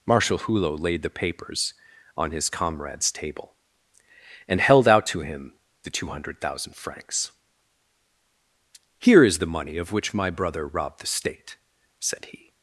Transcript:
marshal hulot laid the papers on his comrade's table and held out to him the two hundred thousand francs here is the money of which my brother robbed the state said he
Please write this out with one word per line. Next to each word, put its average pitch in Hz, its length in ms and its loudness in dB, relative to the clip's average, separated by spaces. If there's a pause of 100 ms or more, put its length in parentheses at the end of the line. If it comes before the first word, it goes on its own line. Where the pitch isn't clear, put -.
marshal 104 340 4
hulot 87 400 -2
laid 85 240 -2
the - 60 -4
papers - 640 -6 (440)
on 78 140 -2
his 78 180 -4
comrade's 73 600 -4
table - 440 -12 (920)
and 92 120 0
held 131 280 6
out 107 200 6
to 87 140 -6
him 71 340 -12 (280)
the 87 80 -12
two - 160 -8
hundred 73 340 -10
thousand 69 340 -8
francs - 560 -10 (1700)
here 220 260 10
is 87 160 4
the 92 80 0
money 78 300 -6
of 87 160 -6
which 104 200 -2
my 95 160 0
brother 85 380 -4
robbed 76 340 -6
the - 60 -10
state - 500 -8 (420)
said - 280 -8
he - 360 -20